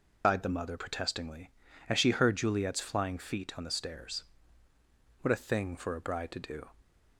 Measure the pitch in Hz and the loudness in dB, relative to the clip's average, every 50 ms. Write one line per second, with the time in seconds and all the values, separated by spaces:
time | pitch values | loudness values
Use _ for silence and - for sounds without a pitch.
0 | _ _ _ _ - 104 98 92 - 95 92 87 85 87 87 - - - - - | _ _ _ _ 4 4 4 4 0 -2 -2 -2 -2 -6 -6 -8 -6 -6 -4 -2
1 | 92 - - - 85 80 78 80 90 - _ - - - - - - - 113 - | -2 -2 -2 -2 -6 -6 -10 -12 -16 -18 _ -20 -20 -20 -20 -20 -2 0 2 6
2 | - 127 113 - 131 120 104 - - 110 104 101 98 92 - - - - - 104 | 6 6 6 8 6 6 6 4 2 2 4 4 2 0 0 -2 -6 0 0 0
3 | 98 95 92 90 - - - 101 92 - - - 85 80 - - - 90 82 - | 2 2 -2 -6 -4 -4 -4 -4 -4 -6 -8 -8 -4 -4 -4 -4 -4 -6 -8 -10
4 | 78 - - - - - - - - - - - - _ _ _ _ _ _ _ | -10 -8 -8 -8 -8 -10 -20 -20 -20 -20 -20 -20 -20 _ _ _ _ _ _ _
5 | _ - - _ - 127 120 - - - 117 107 98 92 87 - - 98 85 82 | _ -20 -20 _ 0 2 2 2 2 0 0 0 0 -2 -6 -4 -4 -4 -4 -2
6 | - - 90 85 85 - - 92 - - 76 76 - - - - - _ _ _ | -2 -2 -2 -2 -4 -6 -8 -10 -8 -8 -8 -8 -8 -12 -18 -20 -20 _ _ _
7 | _ _ _ | _ _ _